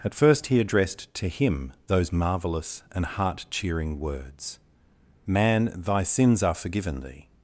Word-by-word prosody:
At - - -4
first 150 0 +6
he 130 -3 +4
addressed 95 -3 0
to - - -3
him 80 - -1
those 90 -3 +1
marvellous 85 -2 -2
and 90 -2 -3
heart 95 0 -3
cheering 80 -4 -3
words," 70 -1 -8 0.7
Man, 110 +4 +3
thy 95 +2 -1
sins 120 -1 +4
are 85 - +3
forgiven 85 -6 -5
thee." 70 +5 -17
90 Hz, 145 wpm, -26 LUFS, 80-100 Hz, 0.7 s, first